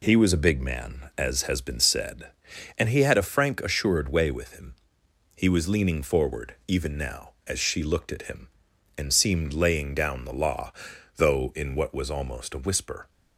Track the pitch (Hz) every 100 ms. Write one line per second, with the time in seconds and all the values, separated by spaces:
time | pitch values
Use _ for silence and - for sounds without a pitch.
0 | - 113 104 87 82 67 64 60 57 -
1 | - - 65 65 - 65 - 58 - -
2 | 50 - - _ - - - - 113 139
3 | 139 104 95 - 143 - - - 107 85
4 | 67 82 82 62 - - 65 - _ _
5 | _ _ _ - 92 90 87 107 95 78
6 | 69 85 73 58 57 - - 92 82 73
7 | 65 - - _ - - - - 76 82
8 | - - - - - _ _ _ _ -
9 | 71 - 110 87 78 76 85 80 71 71
10 | 76 65 60 64 78 65 - - - -
11 | - - 78 69 64 - 71 67 - 69
12 | 67 76 64 60 - 64 80 95 - -
13 | - _ _